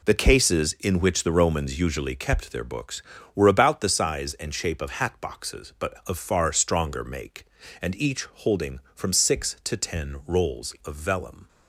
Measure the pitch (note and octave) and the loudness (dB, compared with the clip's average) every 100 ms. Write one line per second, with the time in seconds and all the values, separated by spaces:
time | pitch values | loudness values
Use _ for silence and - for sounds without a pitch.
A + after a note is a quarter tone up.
0 | - G#2 - C3+ - E2+ D2+ - G2+ F#2 | 2 4 6 6 6 2 0 -2 0 2
1 | F#2 E2 F2 E2+ E2+ D#2 C#2+ C2+ F2 D2+ | 2 2 2 4 4 2 -4 -2 -2 -2
2 | C2+ B1+ - C3+ - A#1+ A#1 A#1+ - - | -6 -6 -2 -2 -2 -10 -8 -10 -10 -16
3 | - - - - G2+ G2 C3+ D3+ G2 - | -16 -20 -10 6 6 8 4 4 -2 0
4 | E2+ D2 C#2+ - D#2+ - F2 D2+ D2 - | -2 -4 -8 -10 -10 -4 -4 -4 -6 -4
5 | A#2+ _ - - - - - _ - - | -6 _ -14 -12 -14 -14 -18 _ -10 -8
6 | - F2+ - F#2 D#2+ - - E2+ D#2 B1+ | -8 -8 -2 0 2 0 0 0 0 -4
7 | A#1+ B1+ G1+ - - _ - - F2+ - | -8 -10 -12 -18 -20 _ -20 -6 -6 -2
8 | C#3+ C3 - - A#2 G2 C#2+ C2 _ - | -2 -2 -10 -4 0 0 -2 -8 _ -8
9 | F#2+ F2+ - C#3 - - - A2 - E2+ | -2 0 2 0 -2 -8 -8 -6 -4 -6
10 | C#2+ C#2+ - F2 E2+ A#1 - - - D2 | -6 -10 0 0 0 -4 -10 -12 -12 -6
11 | E2 F#2 A#1 - - _ | -2 -2 -4 -16 -20 _